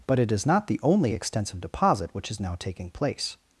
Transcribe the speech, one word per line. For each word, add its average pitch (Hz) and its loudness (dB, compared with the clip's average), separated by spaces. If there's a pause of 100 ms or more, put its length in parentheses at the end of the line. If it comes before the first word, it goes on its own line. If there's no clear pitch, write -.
But 127 4
it 113 4
is 104 0
not 170 4
the - 0
only 156 4
extensive 101 -4
deposit 104 0
which - -8
is 107 -8
now 90 -4
taking 92 -8
place. - -4 (220)